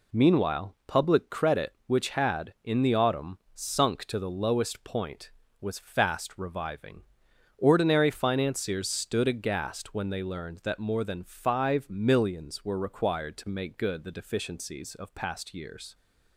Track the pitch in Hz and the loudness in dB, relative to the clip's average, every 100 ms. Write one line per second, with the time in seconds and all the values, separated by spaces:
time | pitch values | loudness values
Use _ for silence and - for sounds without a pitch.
0 | _ 110 143 165 85 73 98 _ - 131 | _ 6 6 6 2 -2 -6 _ 0 2
1 | 156 160 _ - 156 139 78 _ - 127 | 6 4 _ 0 2 2 0 _ 0 0
2 | - - 135 82 80 _ 113 117 131 110 | 0 -2 0 -2 -6 _ -2 2 4 4
3 | 113 85 80 98 _ - - - 135 - | 4 2 -8 -12 _ -12 -4 2 2 2
4 | - 104 92 92 107 120 113 - - 117 | -6 -4 -4 -2 0 2 0 -6 -6 -4
5 | 85 - - - _ _ 98 - - - | -4 -8 -18 -20 _ _ -8 -8 -6 0
6 | 98 82 - - 92 87 80 76 50 - | 0 0 -8 -10 -8 -6 -6 -8 -14 -18
7 | - _ _ _ _ _ 131 165 165 156 | -20 _ _ _ _ _ 6 6 6 6
8 | 151 - 127 131 139 131 - 95 92 - | 4 2 0 2 0 -2 -4 -4 -2 -6
9 | - 113 127 120 107 98 71 - - 107 | -2 0 2 0 -2 -2 -4 -8 -8 -6
10 | 98 95 92 90 85 82 104 - 107 113 | -4 -4 -4 -6 -8 -8 -6 -4 -2 -2
11 | 104 90 87 - 127 123 135 139 - 95 | -2 -6 -10 -4 -2 2 2 0 -2 -2
12 | 113 131 107 87 82 - 104 95 95 - | 4 4 4 -2 -12 -10 -4 -4 -4 0
13 | 107 82 78 - - 98 92 - 107 85 | 0 0 -6 -8 -8 -6 -6 -2 -2 -2
14 | 87 90 - 104 - 87 - 71 - - | -8 -12 -6 -4 -4 -10 -10 -10 -12 -12
15 | - - 92 76 - 87 76 - - - | -14 -8 -8 -8 -10 -12 -12 -14 -18 -20
16 | _ _ _ | _ _ _